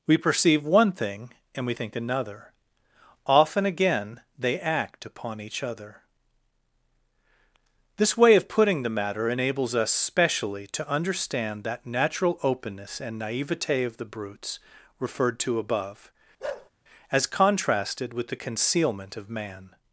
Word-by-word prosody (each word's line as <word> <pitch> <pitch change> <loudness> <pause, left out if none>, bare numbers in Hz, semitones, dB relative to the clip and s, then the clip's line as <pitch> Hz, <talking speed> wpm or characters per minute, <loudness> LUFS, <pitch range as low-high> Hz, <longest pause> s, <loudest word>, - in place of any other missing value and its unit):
We 155 0 +7
perceive 160 -1 +4
one 200 +7 +6
thing, 115 - -7 0.2
and 130 -2 -5
we 120 - 0
think 120 -2 -6
another. 120 -3 -5 0.8
Often, 155 +8 +5
again, 160 - 0 0.2
they 125 -1 0
act 160 0 -3
upon 110 -3 -10
each 105 +1 -7
other. 105 -3 -8 2.0
This 210 +2 +3
way 235 -2 +10
of 185 0 +4
putting 200 -10 +3
the 120 - -2
matter 105 +1 -2
enables 130 0 -1
us 110 -1 +2
specially 100 - +1
to 155 -1 -5
understand 135 - -2
that 115 +2 -6
natural 155 +8 0
openness 110 -7 -4
and 110 -1 -8
naivete 135 +5 -2
of 115 -2 -5
the 120 - -8
brutes, 105 -2 -9 0.4
referred 125 -2 -2
to 120 -3 0
above, 100 -2 -5 1.0
as 135 0 +3
contrasted 130 - +1
with 120 0 -5
the - - -6
concealment 110 - 0
of 105 -2 -12
man. 95 -4 -10
120 Hz, 135 wpm, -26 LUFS, 110-155 Hz, 2.0 s, way